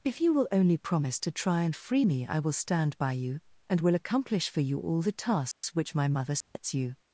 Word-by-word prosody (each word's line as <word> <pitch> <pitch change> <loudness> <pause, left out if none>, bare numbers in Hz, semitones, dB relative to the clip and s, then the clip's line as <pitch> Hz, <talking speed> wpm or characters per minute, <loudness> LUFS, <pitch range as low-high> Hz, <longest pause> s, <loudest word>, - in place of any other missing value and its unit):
If 270 -2 -2
you 335 0 +5
will 270 -4 +3
only 185 -3 +5
promise 145 -6 -1
to 170 - -2
try 170 +2 0
and 165 -2 0
free 260 - +1
me 135 - +1
I 155 - -1
will 155 -1 -1
stand 155 -2 0
by 135 -2 0
you, 130 +4 -5 0.3
and 180 -4 +1
will 175 0 +5
accomplish 215 0 0
for 155 - -1
you 140 0 -1
all 165 0 -1
the 210 - +1
tasks 185 - -2
which 165 0 -1
my 145 -2 +1
mother 140 0 -1
sets - - -5
you. 130 -2 -3
165 Hz, 235 wpm, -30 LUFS, 140-190 Hz, 0.3 s, you